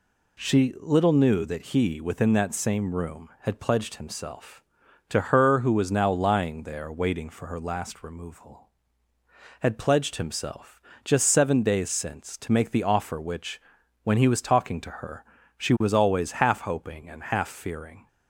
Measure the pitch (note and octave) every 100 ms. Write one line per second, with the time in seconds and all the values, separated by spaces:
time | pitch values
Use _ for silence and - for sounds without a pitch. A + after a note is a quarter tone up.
0 | _ _ _ _ - C3+ C3 - D#3+ D3+
1 | E3+ D3 C3+ G2 D#2+ E2+ - C3+ G#2+ D2+
2 | E2 F2 A2 A2 G2 - - G#2 G2 F2+
3 | E2 D#2+ - _ - G2+ - A#2 G#2+ -
4 | D#2 - D#2 - - - _ _ _ _
5 | _ A2 - C3 C3+ C3+ B2 G#2+ F#2 G2+
6 | G2+ F2+ F#2+ G#2 E2+ D#2 D#2 D2+ D#2 D#2+
7 | F2+ E2+ D#2+ - F2 E2+ E2 F2 F2 -
8 | E2+ E2+ E2+ D#2 - - _ _ _ _
9 | _ _ _ _ - - B2+ A2 - D3
10 | C#3+ - E2 - - - - _ _ -
11 | - C#3 - - C#3 C3+ A2 G2+ F2+ -
12 | D#2 D2+ - - - A2+ A2+ A#2 F#2 G#2
13 | - D#2+ D#2+ E2+ - - _ _ _ _
14 | - A2 C3 A#2 - B2 - E2+ D#2+ -
15 | D#2 D2+ _ _ _ _ - A#2+ G#2+ G#2+
16 | G#2 F#2 E2 - B2 G#2+ - E2 D#2+ D#2
17 | D#2 D#2 - G#2+ F2 - F#2 D#2+ D#2+ F2+
18 | _ _